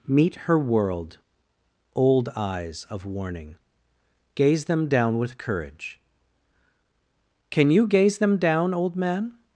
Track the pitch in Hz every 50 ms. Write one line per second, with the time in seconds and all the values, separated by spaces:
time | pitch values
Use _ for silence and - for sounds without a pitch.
0 | _ - 135 143 156 180 - - - - 165 160 143 120 113 110 104 95 90 85
1 | 82 80 - _ _ _ _ _ _ _ _ _ _ _ _ _ _ _ _ 135
2 | 131 131 131 131 120 117 - 110 104 98 95 90 85 82 80 - - _ 110 101
3 | 92 98 98 98 95 92 90 85 78 78 80 _ _ _ _ _ _ _ _ _
4 | _ _ _ _ _ _ _ - 139 143 156 156 147 - 170 160 160 143 135 123
5 | 117 117 113 117 120 123 123 - - - 104 87 76 69 73 - - - - _
6 | _ _ _ _ _ _ _ _ _ _ _ _ _ _ _ _ _ _ _ _
7 | _ _ _ _ _ _ _ _ _ _ - 156 143 143 156 202 233 208 196 190
8 | 196 208 196 - 214 208 202 185 190 165 160 160 170 185 185 175 180 185 170 180
9 | 185 180 180 190 220 240 240 _ _ _ _